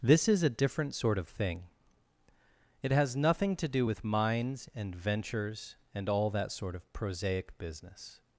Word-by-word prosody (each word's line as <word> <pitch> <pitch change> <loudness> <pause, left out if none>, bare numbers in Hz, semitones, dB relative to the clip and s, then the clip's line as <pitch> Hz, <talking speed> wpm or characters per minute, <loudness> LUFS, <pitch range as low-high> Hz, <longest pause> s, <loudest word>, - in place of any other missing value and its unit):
This 150 - +8
is 210 -4 +6
a 155 - +5
different 140 +4 0
sort 110 -4 +2
of 85 - -7
thing; 90 -2 -4 1.2
it 135 - -2
has 140 -2 +4
nothing 165 +7 +3
to 165 - -1
do 130 -3 +2
with 110 -3 -1
mines 115 +4 0
and 100 -5 -7
ventures 105 +2 -3 0.2
and 100 0 -6
all 105 +1 +2
that 105 -1 -2
sort 95 -3 -6
of 90 -1 -12
prosaic 95 -2 -3
business.' 80 -2 -12
110 Hz, 165 wpm, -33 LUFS, 100-135 Hz, 1.2 s, This